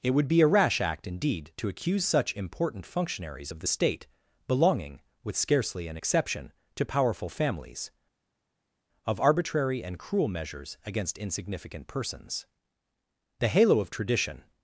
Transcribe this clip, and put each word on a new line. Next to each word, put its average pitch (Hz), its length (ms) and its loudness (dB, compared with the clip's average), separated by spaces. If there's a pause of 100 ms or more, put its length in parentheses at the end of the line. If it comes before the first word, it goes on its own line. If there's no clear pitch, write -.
It 127 80 4
would 139 160 4
be 165 140 6
a 156 60 8
rash 170 340 4
act 82 240 -2
indeed 90 520 -2
to 110 100 -2
accuse 180 380 -2
such - 300 2
important 101 500 -4
functionaries 78 640 -6
of 82 100 -10
the 92 80 -6
state, 95 400 -2 (420)
belonging, 127 540 2 (220)
with 104 120 -6
scarcely 110 520 0
an 80 100 -6
exception, 80 580 -2 (240)
to 143 80 -2
powerful 120 460 0
families, 82 640 -4 (1160)
of 110 140 -2
arbitrary 139 640 2
and 90 140 -6
cruel 190 280 0
measures 78 580 -6
against 101 340 -4
insignificant 90 680 -6
persons. - 600 -8 (920)
The 117 100 2
halo 170 300 6
of 98 120 -2
tradition 104 540 -2 (180)